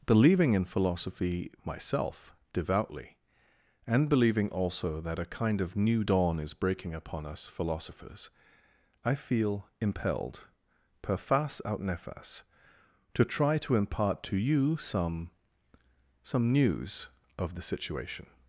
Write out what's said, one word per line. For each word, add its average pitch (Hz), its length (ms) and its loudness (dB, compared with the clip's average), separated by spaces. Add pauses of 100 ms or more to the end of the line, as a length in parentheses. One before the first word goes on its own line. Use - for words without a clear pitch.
Believing 143 460 8
in 95 120 4
philosophy 90 840 -2 (120)
myself - 720 -6 (200)
devoutly, 90 680 -2 (680)
and 139 240 2
believing 113 400 4
also 90 500 -2
that 82 200 -4
a 85 60 -4
kind 107 360 -2
of 87 140 -4
new 110 280 2
dawn 92 380 2
is 78 140 -6
breaking 92 400 -2
upon 80 320 -8
us 76 220 -10
philosophers, - 840 -6 (760)
I 123 100 2
feel 104 540 0 (140)
impelled, 92 680 -2 (540)
per 98 160 -2
fas 143 480 -2
aut 104 160 -4
nefas, - 600 -8 (720)
to 120 120 4
try 151 320 0
to 135 180 0
impart 104 480 0
to 98 140 -4
you 143 400 2
some 85 540 -4 (920)
some 120 260 0
news 101 580 0 (300)
of 87 180 -4
the 90 60 -8
situation. - 680 -6 (180)